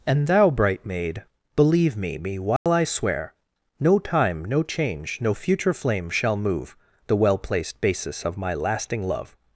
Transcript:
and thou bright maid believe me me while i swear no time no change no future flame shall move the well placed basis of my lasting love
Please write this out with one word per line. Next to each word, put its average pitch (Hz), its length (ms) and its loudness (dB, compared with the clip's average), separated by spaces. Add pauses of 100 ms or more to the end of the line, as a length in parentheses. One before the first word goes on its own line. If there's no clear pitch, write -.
and 143 180 2
thou 190 240 6
bright 107 340 0
maid 90 400 -6 (320)
believe 156 400 4
me 90 220 -4
me 95 220 -6
while 107 320 0
i 170 140 2
swear 80 500 -4 (440)
no 175 200 4
time 101 440 0
no 135 200 0
change 92 580 -4
no 110 140 2
future 185 400 0
flame 98 340 -2
shall 110 260 0
move 98 400 -4 (300)
the 110 100 4
well 101 220 4
placed - 440 -6
basis 90 440 -2
of 87 100 -2
my 92 200 -4
lasting 101 520 -4
love - 300 -6 (180)